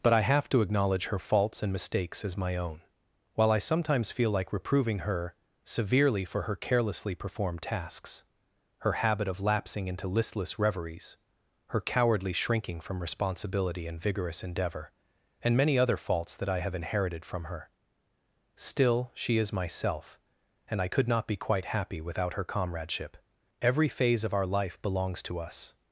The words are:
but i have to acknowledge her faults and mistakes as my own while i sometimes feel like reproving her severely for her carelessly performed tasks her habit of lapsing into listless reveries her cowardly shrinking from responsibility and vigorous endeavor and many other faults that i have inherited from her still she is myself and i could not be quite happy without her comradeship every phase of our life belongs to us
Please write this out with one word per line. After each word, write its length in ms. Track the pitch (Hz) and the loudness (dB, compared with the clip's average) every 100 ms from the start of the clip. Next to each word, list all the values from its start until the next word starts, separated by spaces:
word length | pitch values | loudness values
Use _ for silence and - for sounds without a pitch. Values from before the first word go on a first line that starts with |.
but 100 | 120 | 6
i 80 | 113 | 4
have 280 | 104 143 - | 4 2 4
to 120 | 123 | 2
acknowledge 460 | 98 104 98 95 - | 4 2 2 2 0
her 120 | 95 | -4
faults 420 | - 107 104 - | 2 2 2 0
and 100 | 101 | 0
mistakes 540 | 95 - 104 90 - | 0 0 0 -2 -4
as 120 | 101 95 | -4 -2
my 180 | 92 | -2
own 260 | 90 87 80 _ _ _ _ _ | -2 -4 -6 _ _ _ _ _
while 160 | - 110 | 2 4
i 80 | 110 | 4
sometimes 520 | - 165 160 135 110 | 4 0 2 0 0
feel 200 | - 113 | 2 2
like 220 | 101 95 | 2 0
reproving 460 | 101 - 139 117 101 | -4 2 2 2 0
her 360 | 95 90 87 _ _ _ | 0 -2 -4 _ _ _
severely 640 | - - 101 127 143 101 | -2 -2 2 4 4 2
for 200 | 92 104 | -2 -4
her 120 | 90 101 | -2 -4
carelessly 580 | - 123 113 - 104 | 0 2 2 0 -2
performed 480 | 90 98 - 95 87 | -4 -6 -2 -2 -2
tasks 600 | - 101 85 - - - _ _ _ _ _ _ | -4 -4 -4 -6 -6 -8 _ _ _ _ _ _
her 160 | 107 | -2
habit 340 | 90 113 107 95 | 0 0 0 -2
of 140 | 92 | 0
lapsing 460 | 101 107 - 104 92 | 0 0 0 -2 -4
into 200 | 90 95 | -4 0
listless 500 | 104 110 107 90 - | 0 0 -2 -4 0
reveries 600 | 107 92 82 82 - - _ _ _ _ _ | 0 0 -8 -8 -8 -8 _ _ _ _ _
her 140 | 113 | -2
cowardly 500 | - 127 120 107 95 | 0 2 4 2 0
shrinking 480 | 90 - 113 - 85 | -2 0 0 -2 -8
from 220 | - 95 | -4 -4
responsibility 840 | 87 - 98 92 98 98 92 87 82 | -2 0 0 0 0 0 0 -2 -6
and 140 | 82 | -2
vigorous 420 | 104 98 87 - | -2 -2 -2 -2
endeavor 500 | 92 90 90 82 - _ _ _ _ _ | -2 -2 -2 -4 -12 _ _ _ _ _
and 160 | 120 120 | 2 4
many 200 | 151 131 | 4 4
other 200 | 123 101 | 4 2
faults 360 | - 87 85 | 2 0 0
that 140 | - - | -2 -2
i 120 | 92 | 0
have 140 | 90 | -2
inherited 520 | 87 85 107 95 82 - | -4 -2 0 0 -4 -6
from 180 | 90 | -8
her 260 | 80 82 - _ _ _ _ _ _ _ _ - | -6 -10 -12 _ _ _ _ _ _ _ _ -4
still 560 | - - 127 120 127 | -2 4 4 4 -2
she 220 | - - 113 | -6 0 2
is 160 | 107 | 2
myself 680 | 98 90 - 104 78 - - _ _ _ _ _ | 0 0 0 0 -2 -8 -20 _ _ _ _ _
and 100 | 104 | -2
i 80 | 95 | 0
could 220 | - 117 | 0 2
not 180 | 113 - | 0 0
be 100 | 101 | -4
quite 300 | - 98 - | 0 0 0
happy 340 | 110 92 85 | -4 -2 -6
without 340 | 82 85 90 | -6 -2 -2
her 100 | - | -4
comradeship 720 | 90 104 90 82 78 - 76 - _ _ _ _ | -4 -2 -2 -4 -6 -6 -6 -12 _ _ _ _
every 280 | 123 131 156 | 0 2 0
phase 340 | - 123 117 | 2 2 2
of 120 | 104 | 2
our 120 | 101 95 | 0 0
life 340 | 98 98 - | 0 -2 -4
belongs 440 | 101 95 92 90 | -2 0 0 -2
to 160 | - 87 | -4 -6
us 340 | 82 - - _ _ | -4 -4 -4 _ _